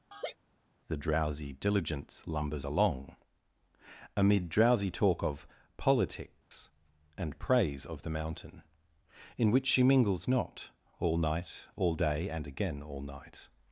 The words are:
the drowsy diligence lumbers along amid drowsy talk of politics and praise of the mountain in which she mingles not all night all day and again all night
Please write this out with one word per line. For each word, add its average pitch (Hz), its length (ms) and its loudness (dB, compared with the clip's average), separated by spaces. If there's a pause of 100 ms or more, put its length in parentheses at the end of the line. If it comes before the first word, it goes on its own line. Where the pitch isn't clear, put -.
(880)
the 78 100 -2
drowsy 76 560 -2
diligence 85 720 -2
lumbers 76 400 -2
along 71 500 0 (1000)
amid 98 320 4
drowsy 104 420 4
talk 92 320 2
of 73 240 -4 (300)
politics - 960 -2 (460)
and 80 220 -4
praise 87 480 0
of 78 160 -8
the 80 80 -6
mountain 78 540 -6 (720)
in 110 160 4
which 131 160 2
she 127 160 4
mingles 117 420 4
not - 440 -2 (280)
all 85 200 2
night 82 580 -2
all 87 180 0
day 78 340 0
and 76 200 -4
again 73 340 -4
all 73 180 -8
night 69 460 -12 (240)